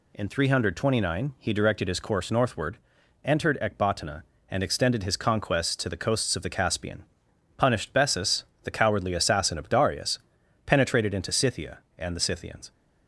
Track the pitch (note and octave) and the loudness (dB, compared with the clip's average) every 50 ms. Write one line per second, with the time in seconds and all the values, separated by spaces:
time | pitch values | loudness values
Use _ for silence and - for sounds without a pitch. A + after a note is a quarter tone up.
0 | _ _ _ - G#2 G2 - - C#3 C3 C3+ C3 A2+ G2+ E2 - - C#3 C3 A#2+ | _ _ _ -8 -8 -4 0 0 2 4 4 4 2 0 0 0 0 2 2 2
1 | G2 E2+ E2 F#2 C3 D3 C3 _ - A#2 G#2+ G#2 G#2 G#2+ G#2 - G2+ F2+ F2+ - | 0 0 -2 -2 -4 -6 -8 _ -4 -2 0 2 2 2 2 2 -2 -4 -4 -4
2 | - - A2 F#2 - - A2 A#2 B2 A#2+ - - D#2 D#2 A2 - _ _ _ _ | -4 -2 -2 -2 -2 0 0 0 0 0 -2 -6 -6 -6 -6 -10 _ _ _ _
3 | _ _ _ _ - B2+ D3+ D3+ - E3 C3+ - A2 G#2 - - G2+ G2+ G2+ - | _ _ _ _ -2 0 0 2 2 0 0 2 -2 -4 0 2 2 2 2 -2
4 | - D2+ D2 D#2 - _ _ _ _ _ G2 F#2+ F#2+ F2 - - C3 B2+ A#2+ A2+ | -6 -10 -10 -12 -16 _ _ _ _ _ -2 -2 -2 -2 0 2 2 2 2 0
5 | F#2 G2+ - - - A#2+ A2+ G#2+ - - F#2 E2+ E2 - - - - F2 E2+ - | -2 -4 -4 0 0 0 0 0 0 0 0 0 0 -2 -6 -6 -6 -8 -8 -4
6 | - A#2 A2+ G#2+ - - - F#2 - F#2 - - F#2 E2+ - - - - F#2+ F#2 | -2 -2 0 0 0 -4 -4 -4 -4 -4 -2 0 0 0 0 -4 -6 -12 -12 -14
7 | - _ _ _ _ _ _ _ _ _ _ - - C3+ A#2 G2+ - - _ C3+ | -16 _ _ _ _ _ _ _ _ _ _ 2 2 2 2 0 -2 0 _ 2
8 | - - - F2+ F#2+ - - - - _ _ _ _ - - - A2+ A2 G#2 G2+ | 2 2 0 -2 0 -2 -2 -2 -4 _ _ _ _ -10 0 2 2 4 4 2
9 | F2+ F#2 F2 E2+ - - A2 G2+ F#2 - F2 D2+ C#2+ - A2+ B2 D3 G#2 D2 C#2+ | 0 -2 -2 0 2 2 2 2 2 -2 -4 -4 -4 0 2 4 4 2 0 -2
10 | - - - - _ _ _ _ _ _ _ _ _ - D3+ C#3+ B2+ - - B2 | -6 -6 -6 -8 _ _ _ _ _ _ _ _ _ 2 4 4 4 4 2 2
11 | G#2+ G#2 F#2+ G2 F2+ - - - - B2+ - - D2+ C2 - - _ _ _ - | 2 2 0 -2 -2 -2 0 0 0 0 0 -4 -10 -10 -14 -18 _ _ _ -8
12 | F2+ F2 F2 F2 - - F2+ - - - - - - - _ _ _ _ _ _ | -6 -6 -4 -4 -2 -4 -4 -6 -8 -14 -14 -16 -20 -20 _ _ _ _ _ _
13 | _ | _